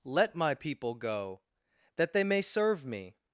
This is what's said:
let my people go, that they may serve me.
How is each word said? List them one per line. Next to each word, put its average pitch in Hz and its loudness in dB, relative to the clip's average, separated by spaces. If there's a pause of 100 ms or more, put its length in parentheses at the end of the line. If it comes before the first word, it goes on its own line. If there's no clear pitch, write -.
let 165 2
my 160 2
people 127 -4
go, 104 -6 (540)
that 170 0
they 196 4
may 196 2
serve 208 2
me. 98 -8 (180)